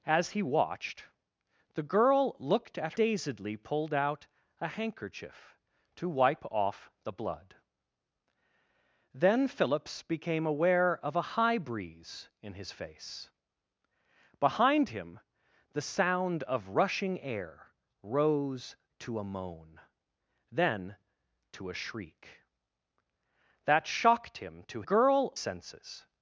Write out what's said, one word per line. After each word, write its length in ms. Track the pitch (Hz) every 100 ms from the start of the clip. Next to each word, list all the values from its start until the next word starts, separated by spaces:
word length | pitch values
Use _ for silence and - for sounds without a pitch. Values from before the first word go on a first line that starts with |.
As 260 | - 160 175
he 100 | 214
watched, 640 | 165 147 80 87 - - - _ _ _ _ _ _
the 100 | -
girl 520 | 147 202 247 277 269 -
looked 380 | 135 170 - -
at 160 | 156
dazedly 640 | - 226 214 151 104 101 107
pulled 360 | - 151 156
out 340 | 147 143 151 - _ _ _
a 60 | 165
handkerchief 920 | 208 220 - 101 - 71 - - _ _ _ _
to 120 | - 180
wipe 380 | 135 127 160 -
off 400 | 107 98 - - _
the 80 | -
blood. 440 | 98 107 78 98 - _ _ _ _ _ _ _ _ _ _ _ _ _ _ _
Then 360 | 131 180 233 269
Phillips 560 | - 139 151 - -
became 420 | - 160 170 160
aware 580 | 160 147 175 180 180 170
of 120 | 143
a 200 | 165 160
high 220 | - 226 233
breeze 720 | 135 110 87 82 82 - - _
in 100 | 107
his 180 | 92 92
face. 600 | - 80 78 - - - _ _ _ _ _ _ _ _ _ _ _
Behind 500 | 139 - 247 302 269
him, 300 | 110 85 98 _ _ _ _ _
the 80 | 147
sound 600 | - - 180 180 185 170
of 260 | - 123 95
rushing 500 | 107 196 - 196 185
air 540 | 139 107 85 73 - _ _ _
rose 720 | 98 135 151 147 139 131 - - _ _
to 180 | - 110
a 60 |
moan, 580 | 101 98 92 82 80 80 _ _ _ _ _ _ _
then 460 | 123 170 107 92 101 _ _ _ _ _
to 160 | - 92
a 100 | 87
shriek. 640 | - 113 85 _ - - _ _ _ _ _ _ _ _ _ _ _ _
That 220 | - 151 -
shocked 500 | - 233 233 - -
him 260 | 92 80
to 180 | - 113
girl 520 | 101 208 262 277 262 -
senses. 680 | - 90 - - - - _ _